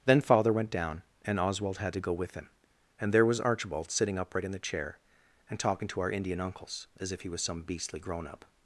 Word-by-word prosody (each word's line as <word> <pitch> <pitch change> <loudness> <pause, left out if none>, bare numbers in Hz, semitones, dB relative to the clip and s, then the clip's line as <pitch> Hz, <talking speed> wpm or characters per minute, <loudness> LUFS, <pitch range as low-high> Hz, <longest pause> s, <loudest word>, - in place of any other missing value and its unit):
Then 130 +2 +9
Father 115 -4 +7
went 110 0 0
down 85 -2 -3 0.2
and 105 -1 0
Oswald 95 +1 0
had 95 -3 -3
to 95 - -2
go 90 -1 -1
with 90 +1 -4
him, - - -11 0.5
and 105 -1 -1
there 110 +1 +9
was 115 0 +4
Archibald 115 -1 -1
sitting 100 -2 +2
upright 90 +1 -3
in 95 - -5
the 95 - -6
chair - - -4 0.5
and - - -7
talking 100 +2 0
to 95 - -3
our 90 - 0
Indian 95 -3 -2
uncles 90 0 -6
as 95 0 -4
if 95 - -6
he 95 - -8
was 85 - -3
some 85 -2 -2
beastly 85 0 -5
grown 85 -3 -6
up. 75 - -16
95 Hz, 235 wpm, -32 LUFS, 90-105 Hz, 0.5 s, Then